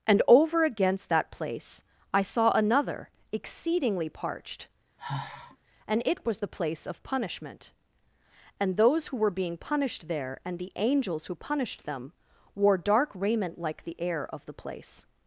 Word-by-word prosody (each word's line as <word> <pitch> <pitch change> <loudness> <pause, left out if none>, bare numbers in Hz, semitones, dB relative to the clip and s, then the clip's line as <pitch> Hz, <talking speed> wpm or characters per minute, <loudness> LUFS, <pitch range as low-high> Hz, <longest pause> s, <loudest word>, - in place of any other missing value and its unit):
And 210 -1 +7
over 320 +6 +8
against 195 -9 +1
that - - +2
place - - -4 0.3
I 200 - +5
saw 225 +3 +4
another, 230 +7 +2 0.2
exceedingly 240 - 0
parched, - - -7 1.2
and 220 +2 +1
it 340 - 0
was 225 -2 -1
the 205 - -3
place 165 -5 -3
of 180 - -8
punishment. 245 -9 -5 0.9
And 190 -2 0
those 265 +9 +5
who 260 - -5
were 215 -2 +3
being 180 -2 -3
punished 275 - -2
there 135 -5 -4
and 180 -1 -5
the 180 +1 -8
angels 215 - +1
who 180 - -5
punished 275 - -3
them 135 -3 -7 0.4
wore 200 -1 +5
dark 210 - +3
raiment 195 -3 -1
like 155 -2 -5
the 165 - -9
air 170 -3 -2
of - - -10
the - - -12
place. - - -7
200 Hz, 155 wpm, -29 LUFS, 175-245 Hz, 1.2 s, over